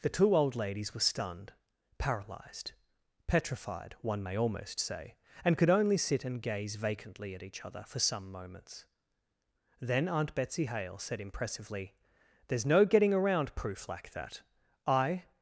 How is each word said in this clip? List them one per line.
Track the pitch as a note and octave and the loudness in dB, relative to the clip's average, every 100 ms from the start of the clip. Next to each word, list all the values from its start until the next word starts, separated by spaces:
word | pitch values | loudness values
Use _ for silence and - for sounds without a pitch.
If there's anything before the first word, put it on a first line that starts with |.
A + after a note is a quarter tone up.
The | C#3+ | -2
two | - G#3 | 4 6
old | F3+ C#3+ | 6 4
ladies | A#2+ G2+ G2+ G#2 | 0 -4 -4 -6
were | A2+ - | 0 0
stunned, | - G2 F2 G2 _ _ _ _ _ | 0 -6 -6 -14 _ _ _ _ _
paralyzed | C#3+ A2+ G2 G2 - - - - _ _ _ _ - | -2 -2 -6 -14 -14 -12 -14 -14 _ _ _ _ 2
petrified, | E3+ - C3 - F2 - - | 2 2 -6 -6 -8 -10 -6
one | A2+ G#2 | -2 -2
may | F#2+ G2 | -2 0
almost | A#2 G2+ G#2 - | 0 0 -6 -6
say | - F2 - _ _ - | -6 -6 -10 _ _ -2
and | F3 E3+ | 2 6
could | E3 | 6
only | G3 G#3 G3 | 6 6 2
sit | - C#3 | 2 0
and | B2+ B2 | 0 -4
gaze | A#2 G#2 G#2 | -4 -4 -4
vacantly | G#2 G#2+ G#2+ G2+ F#2+ G#2 F#2 | -2 -2 -2 -8 -10 -10 -8
at | |
each | G2 - | -10 -10
other | F#2 F#2+ G2 | -10 -12 -10
for | - | -2
some | - G#2+ F#2+ | -2 -2 -8
moments; | F#2 F#2 F2+ - - - _ _ _ _ _ _ _ _ _ | -12 -12 -14 -16 -20 -20 _ _ _ _ _ _ _ _ _
then | B2 B2 F3+ | -2 0 2
Aunt | E3 D3+ | 0 0
Betsy | - B2+ - D3 | -2 -4 -2 -2
Hale | A2+ F2+ F#2+ | -4 -6 -8
said | - A2 | -8 -6
impressively: | G2 - A#2 - G#2 G#2 F#2+ _ _ _ _ _ _ | -6 -6 -6 -6 -8 -8 -8 _ _ _ _ _ _
"There's | B2+ | -2
no | A#2+ E3+ G#3 | 4 6 8
getting | G#3+ G3+ | 6 6
around | G3 G3 F3+ C3+ - | 4 2 2 0 -4
proof | A2+ F#2+ - | -6 -8 -10
like | E2+ - | -10 -10
that. | - - - _ _ _ _ - | -10 -10 -14 _ _ _ _ 0
I | C3 C3+ F3+ - _ | 2 2 -2 -8 _